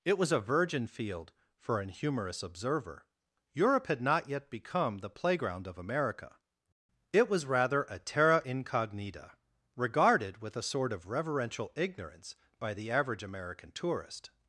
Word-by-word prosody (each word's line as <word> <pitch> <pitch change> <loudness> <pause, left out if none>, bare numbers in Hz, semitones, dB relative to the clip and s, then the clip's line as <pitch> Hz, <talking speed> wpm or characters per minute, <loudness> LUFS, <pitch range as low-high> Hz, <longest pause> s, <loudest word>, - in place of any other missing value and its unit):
It 195 +3 +4
was 185 -3 +2
a 165 - +5
virgin 140 - +1
field 100 -9 -8 0.2
for - - -2
an 100 -1 -6
humorous 100 -5 -3
observer; 110 - -4 0.5
Europe 270 -1 +4
had 155 -6 -1
not 150 +5 +3
yet 140 0 -5
become 125 - -2
the 100 +1 -10
playground 105 - -1
of 90 -1 -11
America. 90 - -3 0.8
It 240 - +7
was 185 -7 +1
rather 130 +2 +3
a 105 -8 -11
terra 155 - +6
incognita, 115 -7 -4 0.4
regarded 95 -1 +4
with 110 +2 -10
a 120 - -4
sort 130 -4 -1
of 90 -2 -10
reverential 140 -2 -3
ignorance 180 +4 -5 0.2
by 110 -2 -4
the 105 +2 -8
average 120 -5 +1
American 95 -3 -10
tourist. - - -5
125 Hz, 150 wpm, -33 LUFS, 100-150 Hz, 0.8 s, It